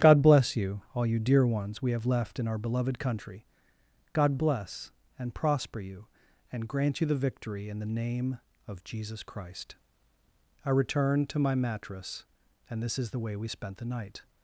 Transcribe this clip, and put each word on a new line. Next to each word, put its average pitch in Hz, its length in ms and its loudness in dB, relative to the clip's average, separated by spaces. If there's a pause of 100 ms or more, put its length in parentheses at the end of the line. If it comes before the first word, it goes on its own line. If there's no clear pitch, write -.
God 156 220 10
bless 147 340 8
you, 98 240 -2 (140)
all 120 100 0
you 113 140 0
dear 131 260 6
ones 107 340 -2
we 127 120 0
have 117 160 -2
left 120 320 -2
in 117 80 -2
our 113 100 -2
beloved 123 400 -2
country! 107 480 -6 (680)
God 147 220 2
bless 135 540 -2 (300)
and 123 120 -6
prosper 147 480 -2
you, 95 280 -12 (440)
and 113 160 -6
grant 139 340 0
you 165 40 2
the 151 80 0
victory 110 560 -4
in 104 80 -6
the 107 80 -4
name 120 540 -2 (280)
of 98 160 -10
Jesus 107 380 -8
Christ. - 540 -14 (920)
I 139 60 0
returned 139 580 2
to - 80 -4
my 139 160 2
mattress, 110 720 -6 (440)
and 113 140 -6
this 117 180 -4
is 120 120 -4
the 123 100 -4
way 110 160 -4
we 110 140 -6
spent 98 260 -10
the - 80 -12
night. 117 380 -8 (220)